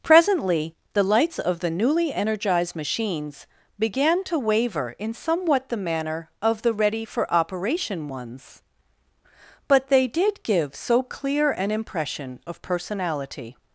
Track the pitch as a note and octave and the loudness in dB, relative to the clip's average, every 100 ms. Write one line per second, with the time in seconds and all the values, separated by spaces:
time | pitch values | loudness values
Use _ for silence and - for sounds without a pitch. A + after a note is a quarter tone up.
0 | - D#4+ F4 F#4 F#3+ E3 D#3+ _ _ G#3 | 8 8 8 0 2 0 0 _ _ 0
1 | F#3+ G#3+ E4 - - E3+ E3+ E3 A#3+ D#4+ | 4 4 2 0 -2 0 -2 0 2 2
2 | E4 - G#3 G#3+ G#3 F3 F3 E3 D3+ - | 0 -2 -2 -2 0 0 0 -4 -6 -2
3 | A3 D#3+ D3+ C#3+ - _ _ - A3 B3+ | -2 -2 -6 -10 -20 _ _ -4 -2 0
4 | D4 F4 F#4+ D#4+ A3 G#3+ A#3+ F3 B2 - | 2 0 0 -2 2 2 0 -2 -6 -6
5 | A3 A3+ - E4+ F4 C4+ C4 G#3+ F#3 D#3+ | -8 -6 -2 -2 2 0 0 -6 -2 -2
6 | D#3 D#3+ E3 _ A3+ G#3+ A#3+ G#3 G#3 A3+ | -2 -6 -8 _ -2 2 0 2 0 0
7 | A3+ - - E3+ E3 F#3 G3 E4 - F3+ | -4 -4 2 2 2 -2 -2 -2 -4 -6
8 | D3 C3 A#2+ B2+ - - _ _ _ _ | -4 -6 -8 -12 -16 -20 _ _ _ _
9 | _ _ _ _ - - _ C4+ C4 C4+ | _ _ _ _ -20 -20 _ 2 4 2
10 | B3+ D#4+ G4+ G4+ - F#3+ C#3+ - - A#3+ | 2 0 0 -2 0 0 0 -6 0 0
11 | B3+ - C#4 C#4+ D4+ - G3+ G#3+ G#3+ F3+ | 0 -6 -2 0 0 0 -2 -2 -4 -4
12 | D3 - C3 B2+ - F3 - F3 - G3+ | -4 -6 -10 -10 -12 -12 -4 -4 -2 -4
13 | F3+ D3 C3+ - A#2 - _ | -2 -4 -6 -10 -12 -14 _